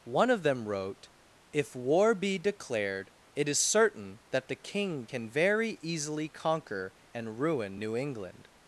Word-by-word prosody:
One 190 - +3
of 240 -8 +4
them 130 -7 +1
wrote: 95 -1 -6 0.4
"If 145 -2 -1
war 165 - +5
be 195 0 0
declared, 100 - -2 0.2
it 145 0 0
is 145 -2 +4
certain 115 - +4
that 130 - 0
the 135 - -4
King 175 - -4
can 115 -1 -7
very 205 - +2
easily 155 -1 -3
conquer 140 -13 -3 0.2
and 115 -1 -8
ruin 105 -11 -1
New 110 +2 -4
England." 120 -8 -7
145 Hz, 150 wpm, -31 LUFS, 110-180 Hz, 0.4 s, war